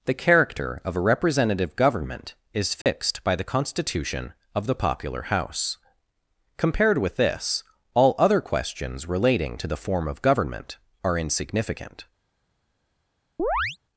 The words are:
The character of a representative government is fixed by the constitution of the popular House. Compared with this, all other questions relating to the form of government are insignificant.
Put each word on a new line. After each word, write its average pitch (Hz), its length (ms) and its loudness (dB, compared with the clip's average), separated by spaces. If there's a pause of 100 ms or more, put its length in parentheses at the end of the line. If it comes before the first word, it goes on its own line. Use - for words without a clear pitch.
The - 100 0
character 104 680 2
of 87 120 -4
a 90 60 0
representative 110 720 2
government 127 580 0 (200)
is 104 200 -2
fixed - 500 -4
by 92 120 2
the 87 80 -6
constitution 73 880 -4 (220)
of 101 100 -2
the 127 80 -2
popular 67 500 -2
House. - 540 -4 (800)
Compared 196 400 2
with 95 200 0
this, - 460 0 (300)
all 131 240 6
other 190 240 4
questions 67 680 -4
relating 90 520 2
to - 100 -6
the 80 80 -2
form 87 320 -2
of 69 140 -6
government 76 560 0 (260)
are 87 140 2
insignificant. - 880 -4 (1900)